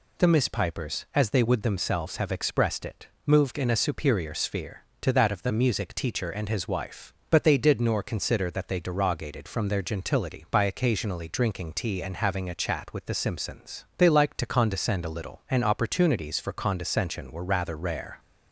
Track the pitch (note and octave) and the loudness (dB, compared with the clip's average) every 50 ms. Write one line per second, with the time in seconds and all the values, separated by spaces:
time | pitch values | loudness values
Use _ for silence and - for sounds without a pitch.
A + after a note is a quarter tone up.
0 | _ _ _ - F3+ F3 E3 D3+ - - - A2 G2 E2+ - E2+ D#2 D2+ - - | _ _ _ 4 4 6 6 4 4 0 0 0 0 0 0 -4 -6 -6 -8 -10
1 | - _ - D3 C3 G#2+ - C3 A#2 A2+ B2+ A2 G2+ A#2 G2+ F#2 - - F#2+ F2 | -10 _ 0 0 2 4 4 2 4 4 2 2 2 0 0 0 -2 -2 -2 -2
2 | D#2+ D#2 - - G#2 F#2 G2 - - - - - A2 F2 - - - - - _ | -2 -6 -4 -4 -2 -2 -2 -4 -4 -4 0 0 0 0 0 -4 -8 -10 -12 _
3 | - - _ _ _ - D3 D3+ D3 B2+ - C#3+ C3+ A#2+ A#2 - - - C3 - | -20 -20 _ _ _ 4 4 4 4 2 -2 -2 0 0 0 0 0 -2 -4 0
4 | - C#3+ A#2 F#2+ E2 D2+ D2+ - - - - F#2 D2+ - - - _ _ _ _ | 0 2 2 2 0 -4 -6 -6 -6 -4 -4 -6 -6 -6 -14 -18 _ _ _ _
5 | - C3+ A#2 B2+ A#2 G2+ G2+ F#2 - B2 G#2+ A2 B2+ B2+ G#2 - G2 - - - | -2 2 4 4 4 4 2 -2 -2 -2 2 2 2 2 2 0 -4 -6 -6 -4
6 | - A#2+ - - F#2 E2+ E2 G#2 G#2+ F#2+ A2 G2 - - F#2+ D#2+ - - - - | -4 -4 -2 -4 -6 -4 -4 -4 -4 -2 -2 -2 -2 -2 -4 -4 -4 -6 -12 -16
7 | - - _ _ _ _ - D3+ - D#3+ D3 B2+ A2 D3+ C#3 G2+ A#2+ A#2 A2+ G#2 | -18 -20 _ _ _ _ 2 4 6 6 4 6 6 4 4 4 2 2 2 0
8 | - - A#2+ G2+ - - A#2 G2+ F#2+ F2 - F#2+ - - F#2 F2+ E2 F#2 F2+ F#2+ | -2 -2 -4 -4 0 0 0 0 0 -2 -2 -4 -4 -2 -4 -4 -2 -4 -2 0
9 | G2 F#2 F2 D2 D#2+ D2+ C#2+ C#2+ - - - A#2+ G#2 G2 G2+ G2+ F#2 - G#2+ F#2+ | 0 0 0 -2 -4 -8 -10 -10 -12 -6 -4 -2 -2 0 0 -2 0 -2 -4 -4
10 | - - D3 B2+ F#2 E2 - - - _ - G#2+ G2+ G2+ - - B2+ B2 A2+ - | -2 0 0 0 0 -2 -8 -12 -8 _ 2 2 2 2 0 0 0 0 2 0
11 | - G#2 F#2 E2+ E2 D#2+ - - B2 A2+ - - F2 D#2+ - - - A2+ G2 F#2 | 0 -2 -4 -4 -6 -6 -2 0 0 0 0 -4 -8 -6 -4 -4 -2 -2 -2 -2
12 | - F#2+ F2+ - A2+ G2+ F2 F#2+ F#2 F2+ F2 - - - F#2 D#2+ - - - G2 | -4 -6 -4 -2 -2 -2 0 -2 -4 -4 -4 -4 -2 -2 -2 -4 -6 -8 -10 -8
13 | _ - A2 - - A2+ F2+ - - - C#2+ - - - - - - _ _ - | _ -4 -4 -2 -2 -2 -2 -4 -6 -8 -10 -12 -16 -16 -16 -16 -16 _ _ 4
14 | F3+ F3 D3+ D3+ D3 C#3+ - - - - - C3 A#2 A2 G2 - - - G#2 F2+ | 4 6 6 4 2 2 -2 -6 -6 0 2 2 2 2 0 -2 0 0 0 0
15 | E2 E2 D#2+ E2+ - C2 - - _ _ C3+ B2+ A2+ G#2+ G#2+ - B2 - - - | -2 -4 -6 -6 -8 -8 -12 -14 _ _ 0 0 2 2 2 2 0 -2 2 2
16 | F3 E3 B2 E2+ E2 D2+ D#2 - - G2+ - - - G#2 F#2+ F2 - - - A#2 | 4 4 2 0 -2 -6 -6 -4 -6 -6 -6 -2 -2 -2 -2 0 -2 -2 0 0
17 | F#2+ F2 - - C#2 B1+ D#2+ E2+ F2+ F2+ G2 F#2 F2 E2+ D#2+ D#2 E2 F2 E2 C#2+ | -2 -2 -4 -8 -10 -8 -8 -6 -2 0 0 0 0 -2 -4 -4 -2 -4 -4 -4
18 | E2 E2 D2+ - _ _ _ _ _ _ | -6 -10 -14 -16 _ _ _ _ _ _